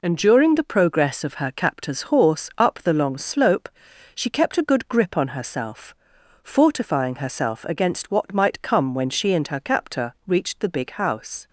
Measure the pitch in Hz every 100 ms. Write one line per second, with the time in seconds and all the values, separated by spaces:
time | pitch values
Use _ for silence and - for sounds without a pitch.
0 | 180 165 202 240 320 311 - 208 175 156
1 | 143 - 165 - 135 - 175 - - 131
2 | - 285 165 156 - - 233 - - 156
3 | 143 135 - - 240 180 - _ - -
4 | - - 233 - 320 - 302 262 - 233
5 | 190 - 135 135 - 135 113 107 - -
6 | _ _ _ _ - - 311 - 233 143
7 | 127 127 135 - 123 110 - 160 180 -
8 | - 202 - 202 196 - - 208 135 127
9 | 131 - 202 180 143 143 - 262 - -
10 | 120 _ - 175 - - 196 135 123 -
11 | 185 110 - - -